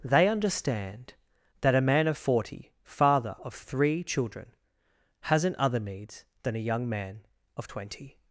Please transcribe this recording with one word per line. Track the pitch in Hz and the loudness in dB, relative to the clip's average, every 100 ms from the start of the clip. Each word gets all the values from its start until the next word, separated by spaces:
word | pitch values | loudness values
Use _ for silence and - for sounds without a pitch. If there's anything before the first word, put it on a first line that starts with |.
They | 123 139 190 | 4 4 4
understand | 220 202 - - 110 98 110 123 - _ _ _ _ | 2 -2 -2 -2 -4 -6 -10 -18 -20 _ _ _ _
that | 139 | 2
a | 131 | 4
man | 131 143 156 | 4 4 2
of | 147 | 0
forty, | - 120 104 - - _ | 2 2 0 -12 -16 _
father | - - 143 139 113 - | -20 2 4 4 0 -8
of | 123 | -12
three | - - 135 147 160 | -14 -8 0 2 2
children, | 170 - 117 101 - _ _ _ _ _ _ _ | -2 -2 -2 -6 -16 _ _ _ _ _ _ _
hasn't | - 156 180 - | 0 2 2 0
other | 135 120 | 0 0
needs | 104 98 107 - _ _ | -6 -10 -14 -18 _ _
than | 127 113 | -6 -4
a | |
young | 110 113 123 | -2 -2 -2
man | 104 95 104 _ _ _ - | -4 -6 -12 _ _ _ -12
of | |
twenty. | - - 101 - 135 _ _ | -10 -10 -10 -14 -16 _ _